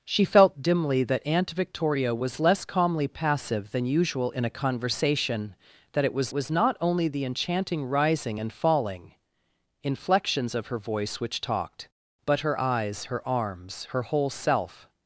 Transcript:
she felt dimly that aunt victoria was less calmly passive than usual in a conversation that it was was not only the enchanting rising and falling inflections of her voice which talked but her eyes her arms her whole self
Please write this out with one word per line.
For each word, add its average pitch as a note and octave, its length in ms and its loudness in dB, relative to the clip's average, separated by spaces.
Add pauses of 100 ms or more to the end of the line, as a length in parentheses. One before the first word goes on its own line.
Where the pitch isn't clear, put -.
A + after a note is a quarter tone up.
she - 220 2
felt F#3+ 360 6
dimly D3 420 2
that B2+ 220 0
aunt E3+ 260 0
victoria D3+ 600 -2
was B2 260 -4
less E3 260 4
calmly E3+ 420 2
passive C#3 640 -2
than B2 140 0
usual C3+ 460 0
in B2 140 -2
a A#2 40 -2
conversation B2 1040 -2 (380)
that C#3+ 120 2
it C3 80 0
was C3 200 -2
was C#3 200 -4
not F#3+ 300 2
only E3+ 280 0
the C#3 160 -4
enchanting E3+ 600 -2
rising C#3 560 0
and A2 120 -4
falling G#2 640 -2 (680)
inflections C#3 720 0
of A#2 120 -2
her A#2 120 -4
voice G#2 420 -4
which A#2 200 -4
talked - 480 -4 (360)
but C#3+ 160 2
her D3+ 180 -2
eyes A2+ 460 -2
her - 220 -6
arms G2+ 640 -4
her B2+ 120 -2
whole C#3+ 260 0
self - 600 -2 (160)